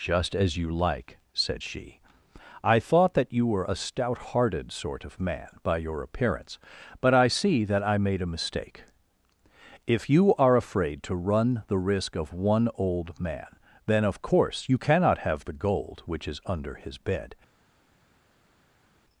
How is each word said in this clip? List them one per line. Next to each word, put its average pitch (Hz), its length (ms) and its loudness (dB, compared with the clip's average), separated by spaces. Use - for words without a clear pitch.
"Just 87 320 0
as 90 220 2
you 82 140 -4
like," 82 480 -2
said - 320 -4
she. - 380 -14
"I 113 160 6
thought 175 360 4
that 135 180 0
you 120 140 2
were 98 180 0
a 98 100 -2
stout 123 440 -4
hearted 87 400 0
sort 69 320 -8
of - 160 -16
man 87 300 -4
by 85 140 0
your 78 240 -6
appearance, - 540 -4
but 127 120 4
I 127 140 6
see 123 380 2
that 101 180 0
I 104 140 2
made 98 260 0
a 87 100 -4
mistake. - 520 -8
If 113 220 0
you 185 280 6
are 127 180 6
afraid 85 480 0
to 95 140 -4
run 107 500 2
the 95 120 0
risk 95 360 -2
of 82 180 -4
one 107 420 2
old 90 440 -4
man, 80 380 -8
then 107 180 2
of 98 180 -2
course - 460 0
you 131 80 2
cannot 151 480 2
have 78 200 -2
the 78 80 -8
gold 80 500 -4
which 82 240 -6
is 73 180 -8
under 71 300 -6
his - 220 -14
bed. - 400 -6